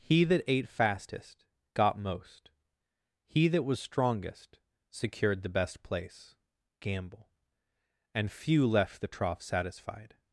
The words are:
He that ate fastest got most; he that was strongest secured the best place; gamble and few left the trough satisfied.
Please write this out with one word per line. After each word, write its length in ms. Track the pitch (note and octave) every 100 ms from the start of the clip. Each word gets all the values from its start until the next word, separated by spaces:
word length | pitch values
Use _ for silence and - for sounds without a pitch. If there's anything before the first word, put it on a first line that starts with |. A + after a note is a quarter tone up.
He 200 | - D#3+
that 180 | E3 F3 -
ate 200 | C3 -
fastest 760 | - A2 G2 - - - - _ _ _
got 220 | - G#2 G2+
most; 520 | G2 F2+ - - _ _ _ _ _ _ _ _
he 240 | _ D#3 E3
that 160 | E3+
was 160 | C3+ B2+
strongest 800 | - - B2+ A2 F2 - - _ _ _ _
secured 540 | - A2+ - G#2+ F#2+
the 60 | F#2+
best 340 | F#2 F2+ -
place; 520 | - F#2 E2+ - - _ _ _ _ _
gamble 500 | G2 F#2+ F2+ - - _ _ _ _ _ _ _ _
and 160 | A2+ G#2
few 340 | - - D#3+
left 360 | B2 G#2+ F#2+ -
the 60 | G2+
trough 360 | - F#2+ E2+
satisfied. 720 | - F#2 F2+ - - - A2 _ _